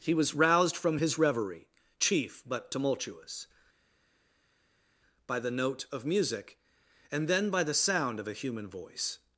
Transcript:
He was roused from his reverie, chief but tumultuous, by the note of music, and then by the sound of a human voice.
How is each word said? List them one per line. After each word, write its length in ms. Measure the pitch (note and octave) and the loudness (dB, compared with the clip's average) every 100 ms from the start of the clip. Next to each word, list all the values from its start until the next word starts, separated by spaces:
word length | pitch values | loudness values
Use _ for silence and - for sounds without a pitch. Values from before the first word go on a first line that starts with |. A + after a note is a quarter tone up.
He 120 | - | 2
was 180 | E3 D3 | 2 2
roused 420 | D3 D#3+ E3+ F3+ | 4 6 6 4
from 220 | - F3 D#3 | 2 0 2
his 220 | D#3+ D#3 | 0 4
reverie, 500 | D3+ A#2 G2 E2+ - _ _ _ | 4 4 -2 -6 -16 _ _ _
chief 420 | - F3+ G#2+ - B2 | 2 2 0 -8 -8
but 260 | B2 - | -8 -4
tumultuous, 760 | C3+ C#3 B2 - F#2 - - - _ _ _ _ _ _ _ _ _ _ _ _ _ _ _ _ _ - | -2 0 -2 -4 -10 -14 -14 -14 _ _ _ _ _ _ _ _ _ _ _ _ _ _ _ _ _ -6
by 120 | B2 | -4
the 100 | A#2+ | -2
note 360 | B2 C3 B2+ - | 0 -2 -2 -8
of 140 | C3+ | -6
music, 540 | C3 G3+ C#3+ G#2+ - - _ _ _ _ _ | 0 0 0 -2 -8 -20 _ _ _ _ _
and 160 | C#3+ D#3 | -4 0
then 240 | F#3 G#3 | 0 2
by 120 | F#3 | 0
the 120 | D#3 | 0
sound 440 | C#3+ - F#3 C3+ G#2+ | 0 2 2 0 -2
of 80 | G#2 | -6
a 60 | |
human 340 | G2+ C3+ A2+ G#2 | -6 -6 -6 -8
voice. 520 | F#2 E2+ - - - _ | -12 -12 -8 -8 -8 _